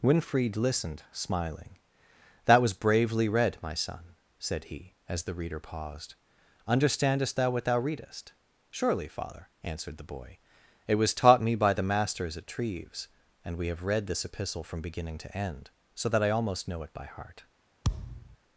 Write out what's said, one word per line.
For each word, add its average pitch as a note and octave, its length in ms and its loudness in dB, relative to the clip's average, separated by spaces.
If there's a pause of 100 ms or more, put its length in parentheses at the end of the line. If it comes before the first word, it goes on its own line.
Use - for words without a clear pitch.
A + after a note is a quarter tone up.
Winfried B2 540 2
listened G#2+ 540 -2
smiling. E2 640 -4 (680)
"That A#2+ 140 10
was A#2+ 140 2
bravely A2 560 4
read, A2 320 2
my D#2+ 140 -6
son," E2+ 400 -8 (240)
said E2 260 -4
he, F2 300 -14 (120)
as F2+ 180 -4
the F2 100 -6
reader E2 240 -6
paused. D#2 560 -10 (520)
"Understandest C3+ 680 2
thou B2+ 140 2
what B2 160 -2
thou B2 120 2
readest?" - 540 -6 (380)
"Surely, G3 380 0
father," - 420 -10 (120)
answered D#2 360 -6
the D2+ 120 -14
boy; C2+ 280 -12 (500)
"it A2 60 4
was G#2+ 180 4
taught B2 300 8
me A2+ 120 2
by G#2 200 4
the G2 80 0
masters F#2+ 560 -2
at - 80 -12
Treves; - 600 -8 (360)
and F2 140 -4
we F2 100 -2
have E2+ 140 -4
read G2+ 240 0
this F2+ 180 -4
epistle F2 400 -6
from E2 160 -6
beginning E2 380 -6
to - 200 -10
end, E2 320 -6 (240)
so - 140 -4
that G#2+ 160 4
I G#2 60 4
almost G#2+ 380 0
know E2+ 140 -4
it D2 120 -12
by C#2 100 -10
heart." - 400 -14 (1120)